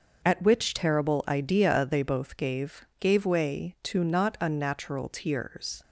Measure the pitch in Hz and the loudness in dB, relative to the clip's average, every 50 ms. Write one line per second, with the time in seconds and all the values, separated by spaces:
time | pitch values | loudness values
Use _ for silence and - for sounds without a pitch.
0 | _ _ _ _ _ 180 180 - 180 208 233 233 - - - - - 160 151 151 | _ _ _ _ _ 0 0 4 4 4 4 4 2 -4 -4 0 0 2 2 2
1 | 143 156 151 139 - - 143 143 139 135 185 202 202 170 - 135 139 127 151 143 | 2 2 0 0 0 -2 -2 -2 0 0 2 4 4 4 4 2 2 2 0 -2
2 | 139 - 139 127 135 - - - - 131 127 131 139 143 - - - _ _ _ | 0 0 -2 -2 -4 -8 -8 -6 -4 -4 -4 -4 -6 -8 -10 -18 -20 _ _ _
3 | - 185 196 208 202 190 175 170 156 143 143 151 165 175 - _ - - - 190 | 2 2 2 2 2 2 2 2 2 0 -2 -4 -6 -8 -10 _ -10 -4 -2 0
4 | 175 165 165 180 196 220 214 - 180 160 151 147 147 143 143 - - - 139 135 | 0 2 2 2 0 0 -2 -2 -2 -2 -2 -2 -2 -2 -4 -6 -8 -8 -6 -6
5 | 131 - - - - - 147 123 - - - - - - - - _ _ | -6 -8 -10 -6 -4 -2 -2 -2 -4 -8 -12 -12 -10 -10 -10 -12 _ _